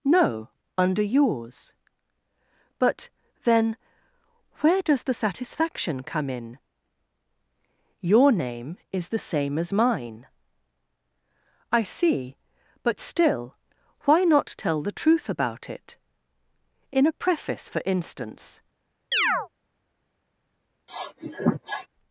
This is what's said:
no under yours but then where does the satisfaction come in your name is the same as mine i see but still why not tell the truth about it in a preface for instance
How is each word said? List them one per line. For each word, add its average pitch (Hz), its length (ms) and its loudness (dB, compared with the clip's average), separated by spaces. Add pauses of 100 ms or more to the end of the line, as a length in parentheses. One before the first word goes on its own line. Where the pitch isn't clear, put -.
no 190 460 2 (280)
under 185 260 2
yours 202 720 -2 (1040)
but - 300 0 (340)
then 226 340 2 (840)
where 359 200 4
does 285 220 0
the 262 100 -2
satisfaction - 880 -4
come 147 260 -4
in 120 300 -8 (1400)
your 233 320 6
name 127 480 -4 (120)
is 180 180 -4
the 220 120 -2
same 143 380 -2
as 175 160 -4
mine 135 540 -2 (1500)
i 233 100 2
see 156 540 -2 (480)
but 233 160 -2
still 143 560 0 (480)
why 339 180 6
not 311 340 4
tell 156 260 -2
the 180 120 -4
truth - 340 2
about 120 400 -4
it - 280 -12 (960)
in 269 120 4
a 320 140 0
preface - 500 -2
for - 160 -4
instance - 760 -4 (3500)